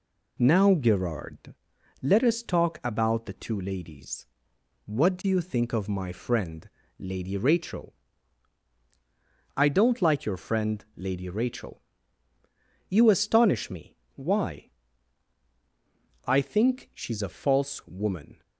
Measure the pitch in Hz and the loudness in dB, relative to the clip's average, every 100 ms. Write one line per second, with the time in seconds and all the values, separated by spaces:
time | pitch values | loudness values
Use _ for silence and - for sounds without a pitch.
0 | _ _ _ - 127 175 202 175 117 101 | _ _ _ 0 4 6 4 4 4 2
1 | 87 76 - 76 - - _ _ _ _ | 0 -4 -10 -14 -18 -20 _ _ _ _
2 | 139 208 170 - - 175 170 - 113 110 | 2 4 2 -2 -2 0 0 -2 -6 0
3 | 113 113 - - - 107 95 95 82 71 | 0 0 -4 -12 -4 -4 -2 -6 -8 -14
4 | - - - _ _ _ _ _ - 107 | -12 -14 -14 _ _ _ _ _ -8 0
5 | 170 185 196 185 - 120 120 113 98 98 | 0 2 0 0 0 -2 0 -2 -2 -4
6 | 92 90 - 117 87 80 - _ _ _ | -4 -8 -2 -2 -2 -8 -16 _ _ _
7 | 92 95 92 98 117 170 - 80 - _ | -6 -6 -4 0 2 0 -2 -10 -12 _
8 | _ _ _ _ _ _ _ _ _ _ | _ _ _ _ _ _ _ _ _ _
9 | _ _ _ _ _ - 147 147 240 233 | _ _ _ _ _ 0 2 4 2 2
10 | 170 151 - 92 - 110 107 107 - - | 0 0 -2 -6 -2 -2 0 -6 -12 -8
11 | 95 92 90 95 123 - - - _ _ | -6 -4 -6 -4 -4 -6 -14 -16 _ _
12 | _ _ _ _ _ _ _ _ _ 196 | _ _ _ _ _ _ _ _ _ 4
13 | 233 196 - 220 226 117 - 90 - _ | 4 4 2 4 4 2 -4 -10 -10 _
14 | _ - 139 208 117 71 _ _ _ _ | _ -8 -2 0 -2 -6 _ _ _ _
15 | _ _ _ _ _ _ _ _ _ _ | _ _ _ _ _ _ _ _ _ _
16 | _ _ - 135 139 208 247 254 - - | _ _ 0 0 2 2 2 0 -10 -14
17 | - 107 98 - 143 135 135 - - 90 | -8 -4 -6 -4 0 2 0 -10 -12 -4
18 | 104 87 - - _ | -2 -2 -8 -20 _